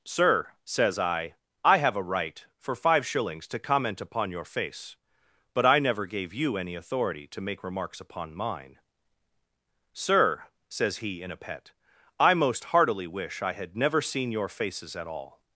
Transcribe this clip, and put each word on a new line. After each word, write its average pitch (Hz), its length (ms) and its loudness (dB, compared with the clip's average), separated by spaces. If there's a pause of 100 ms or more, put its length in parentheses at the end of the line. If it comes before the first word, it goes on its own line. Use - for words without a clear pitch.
"Sir," 165 500 2 (120)
says 107 320 2
I, 85 380 -2 (280)
"I 185 140 8
have 139 180 2
a 98 80 -2
right, 87 420 -4 (120)
for - 180 -4
five 160 300 4
shillings, 107 420 -4
to - 120 -6
comment 127 420 0
upon 104 300 -4
your 85 140 -6
face, - 500 -6 (580)
but 123 120 2
I 135 140 8
never 113 260 0
gave 92 280 -4
you 127 240 -2
any 90 180 -4
authority 85 520 -4
to - 140 -10
make 98 220 -6
remarks 92 360 -6
upon 80 360 -10
mine." 82 440 -6 (1120)
"Sir," 139 520 2 (240)
says 107 280 -2
he 95 240 -8
in 92 100 -8
a 78 60 -10
pet, - 340 -12 (480)
"I 165 140 6
most 147 320 2
heartily 113 420 2
wish 85 340 -6
I 92 120 -2
had 90 220 -10
never 143 260 2
seen 131 300 -4
your 107 180 -2
faces 92 460 -6
at 85 120 -6
all!" 71 340 -10 (140)